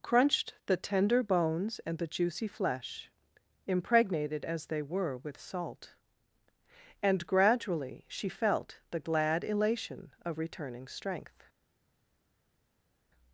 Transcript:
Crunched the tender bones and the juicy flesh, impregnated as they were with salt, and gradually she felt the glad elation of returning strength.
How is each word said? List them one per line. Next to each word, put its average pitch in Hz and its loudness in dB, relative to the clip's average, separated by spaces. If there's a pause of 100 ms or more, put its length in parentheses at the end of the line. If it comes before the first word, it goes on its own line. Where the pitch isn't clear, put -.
Crunched - 4 (100)
the 185 4
tender 208 2
bones 180 2
and 165 -2
the 170 -2
juicy 175 -2
flesh, - -4 (560)
impregnated 180 2
as 165 -4
they 156 -2
were 147 -2
with 143 -10
salt, - -8 (1080)
and 190 2
gradually 190 2
she - -6
felt 185 -2 (100)
the 165 -4
glad 156 0
elation 208 -2 (120)
of 160 -4
returning 135 -6
strength. - -8 (1900)